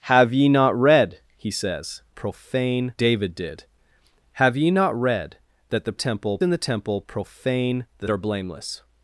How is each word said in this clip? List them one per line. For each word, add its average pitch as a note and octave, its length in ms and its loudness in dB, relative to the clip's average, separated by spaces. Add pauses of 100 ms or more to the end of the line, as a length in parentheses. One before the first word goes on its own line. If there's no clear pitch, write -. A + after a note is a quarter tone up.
Have B2+ 280 6
ye C#3 160 4
not C3+ 260 4
read," B2+ 440 4 (180)
He G#2+ 140 -6
says, F2 580 -8
"profane B2 840 -4
David G#2+ 400 0
did?" D2 300 -10 (680)
"Have B2+ 220 2
ye D#3 160 2
not F#3 240 0
read A2+ 420 -4 (340)
that A2 160 -2
the G#2 100 -6
temple G#2 460 -4
in F3+ 100 0
the E3+ 60 0
temple G#2+ 440 -4
profane B2 880 -4 (120)
the G#2 100 -8
Are G#2+ 100 -2
blameless?" F#2+ 640 -8 (200)